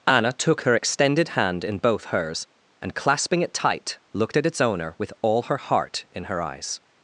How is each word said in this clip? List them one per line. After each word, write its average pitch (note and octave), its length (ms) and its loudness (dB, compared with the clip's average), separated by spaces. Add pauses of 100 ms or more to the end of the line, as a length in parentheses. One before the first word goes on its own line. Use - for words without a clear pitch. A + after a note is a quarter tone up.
Anna B2 260 4
took - 280 0
her B2 140 4
extended C#3+ 560 2
hand F2+ 340 0
in G2+ 140 -4
both G#2+ 280 0
hers, E2+ 400 -4 (360)
and G2+ 140 -8
clasping D3 460 0
it - 120 -4
tight - 460 -2 (140)
looked G#2+ 240 0
at D3 80 2
its D#3+ 160 0
owner F#2 360 0
with G#2 140 -6 (100)
all A2+ 220 2
her C#3+ 140 -2
heart - 540 -2
in F2 140 -8
her F2+ 160 -2
eyes. C#2 380 -8 (240)